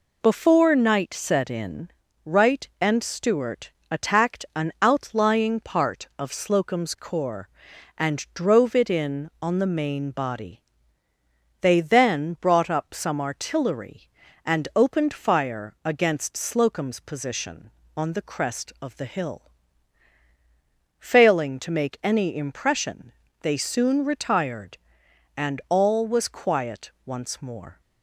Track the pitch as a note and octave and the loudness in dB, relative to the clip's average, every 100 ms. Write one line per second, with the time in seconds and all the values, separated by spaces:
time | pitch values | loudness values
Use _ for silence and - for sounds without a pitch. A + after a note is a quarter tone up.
0 | _ _ A3+ - E4 E4 E4 C#4+ A3+ G#3 | _ _ 0 4 4 6 6 4 4 2
1 | F#3 - - D3 B2+ A#2 G2+ D2+ F3 _ | -2 -10 0 0 0 -6 -6 -8 -14 _
2 | _ _ - F#3 A3+ C#4 - _ G3+ A#3 | _ _ 0 4 4 2 -10 _ 0 0
3 | - - B3 E3 A#2+ - - _ _ D#3 | -4 -4 -2 -2 -4 -8 -14 _ _ -8
4 | - G#3 A#3 - - D#3 D#3+ - G#3+ C#4+ | 0 2 2 -4 -10 -6 -6 0 2 2
5 | - A3 G#3+ A3 A3 A3+ - F3+ C3+ F#2 | -2 0 2 2 0 -4 -4 -2 -2 -4
6 | - - C#3 - - G3+ F#3 F3 E3+ - | -16 -10 -10 -8 -2 0 0 -4 -6 -8
7 | - E3+ C3+ G#2 - _ - - - - | -6 -6 -4 -8 -14 _ -20 -20 -20 -4
8 | D#3+ D3 - - F3 A3 B3 B3+ A#3+ E3+ | -2 -2 -8 -4 4 6 6 2 2 0
9 | D3 C#3 D3+ _ E3 F3+ G3 E3 D3 C#3+ | -2 -6 -10 _ -4 -2 0 -2 -2 -4
10 | C#3 C3+ C3 A#2+ G#2 - _ _ _ _ | -6 -4 -6 -6 -12 -16 _ _ _ _
11 | _ _ _ _ _ _ F#3 F3 D#3+ A#3+ | _ _ _ _ _ _ 4 4 6 6
12 | B3 D3+ D#3 E3+ F#3 E3+ E3 D#3 _ - | 6 2 -4 -2 2 2 2 -2 _ -8
13 | F3 D3 C#3 - - D#4+ B3 B2+ G2 - | -4 -2 -4 -6 -4 -2 0 -4 -10 -18
14 | _ _ - _ - E3 C#3+ - C4+ D#4 | _ _ -20 _ -2 -2 0 2 4 2
15 | D4+ - - E3+ C3 A2 G#2+ _ D#3+ D3+ | 0 -2 0 2 0 -6 -12 _ -6 0
16 | E3+ D3+ - - - A#3 A3+ - C#3 - | 0 0 -6 -8 -4 0 0 0 -8 -10
17 | - C#3+ C3 A2+ - E2+ G#2 _ _ - | -12 -10 -8 -8 -10 -14 -20 _ _ -6
18 | D#3+ E3 - - C3+ - - _ C3+ - | -4 -4 -8 -4 -4 -4 -14 _ -14 -10
19 | C3 - E3 G#2 _ _ _ _ _ _ | -8 -6 -8 -8 _ _ _ _ _ _
20 | _ _ _ _ _ _ _ _ _ _ | _ _ _ _ _ _ _ _ _ _
21 | - B3 A3+ F3+ D3 C3+ - E3 C#3+ - | 4 8 8 6 0 -6 -4 -2 -4 -4
22 | G3+ A3 F3+ C#3+ C#3+ - C4+ D4 - - | 0 0 0 -2 -6 -2 -2 -2 -4 -10
23 | - _ _ _ E3 D3 - - B3 C#4 | -20 _ _ _ -4 -2 -2 0 2 0
24 | C#4+ D4 - G3 C#3+ A2+ F#2+ - _ _ | -2 -4 0 0 0 -8 -14 -20 _ _
25 | _ _ _ - C#3+ C#3 _ F#3 G3+ A3 | _ _ _ -8 -6 -6 _ 2 2 2
26 | A3+ A#3 - - - D3 A#2+ G#2+ - _ | 0 -2 -4 -6 -2 -2 -2 -10 -18 _
27 | - B2+ A#2+ - C3 A#2 F#2+ - _ _ | -10 -8 -8 -12 -12 -12 -14 -20 _ _